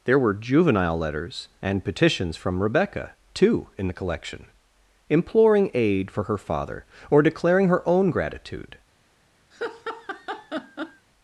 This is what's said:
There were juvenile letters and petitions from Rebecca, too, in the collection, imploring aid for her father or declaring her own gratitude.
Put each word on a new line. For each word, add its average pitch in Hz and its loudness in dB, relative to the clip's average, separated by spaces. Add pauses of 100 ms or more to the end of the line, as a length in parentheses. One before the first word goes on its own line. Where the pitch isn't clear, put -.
There 131 4
were 113 2
juvenile 110 2
letters 78 -6 (140)
and 95 -2
petitions - 0
from 92 -2
Rebecca, 120 -2 (220)
too, 190 2
in 95 -2
the 90 -2
collection, - -8 (640)
imploring 208 4
aid 101 0
for 104 -4
her 104 -2
father 71 -6 (240)
or 147 6
declaring 175 2
her 175 0
own 185 2
gratitude. - -8 (2500)